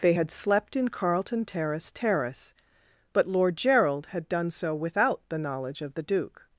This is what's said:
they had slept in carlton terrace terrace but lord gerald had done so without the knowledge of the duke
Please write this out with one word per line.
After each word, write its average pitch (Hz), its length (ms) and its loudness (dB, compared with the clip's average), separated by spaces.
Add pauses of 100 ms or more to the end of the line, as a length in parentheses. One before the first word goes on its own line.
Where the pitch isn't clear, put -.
they 175 120 6
had 170 200 2
slept - 460 0
in 254 100 0
carlton 196 560 -2
terrace 156 480 -4
terrace 160 600 -2 (580)
but - 160 2
lord 185 300 2
gerald 185 500 2
had 170 220 -8
done 170 200 0
so 165 240 -4
without 170 540 0
the 160 100 -4
knowledge 135 440 -6
of 143 140 -10
the 156 80 -6
duke 180 420 -4 (120)